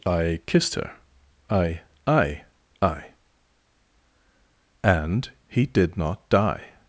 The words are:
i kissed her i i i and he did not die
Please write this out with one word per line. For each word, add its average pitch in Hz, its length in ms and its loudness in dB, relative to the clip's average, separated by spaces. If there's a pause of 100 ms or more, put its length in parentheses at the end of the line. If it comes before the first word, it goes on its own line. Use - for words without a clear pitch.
i 85 400 0
kissed - 300 0
her - 200 -8 (540)
i 85 320 0 (240)
i 101 380 0 (380)
i 87 280 -2 (1700)
and 90 480 0 (180)
he - 180 0
did 90 300 2
not 87 340 -4
die 101 400 0 (180)